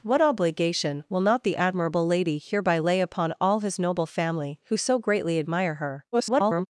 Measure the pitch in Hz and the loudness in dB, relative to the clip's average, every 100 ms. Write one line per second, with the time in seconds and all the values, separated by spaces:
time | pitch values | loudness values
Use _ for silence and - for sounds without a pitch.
0 | 214 277 302 226 170 160 170 170 151 143 | 0 2 4 4 0 2 0 0 -4 -4
1 | - 185 190 247 208 170 180 185 165 170 | -4 0 2 2 0 0 0 0 0 0
2 | 170 175 170 147 - 208 185 165 165 185 | 2 2 0 -2 -2 -2 0 2 2 0
3 | 180 - 165 - 185 214 208 - 175 175 | 0 -2 -2 0 0 0 -2 -2 -2 0
4 | 160 - 165 165 143 147 _ 214 - 254 | -2 -2 -2 -2 -6 -10 _ -2 0 0
5 | 214 208 165 165 156 170 185 151 147 139 | 0 0 0 -2 0 -2 -2 -2 -6 -8
6 | _ 240 226 240 202 170 190 | _ -2 2 2 2 0 -2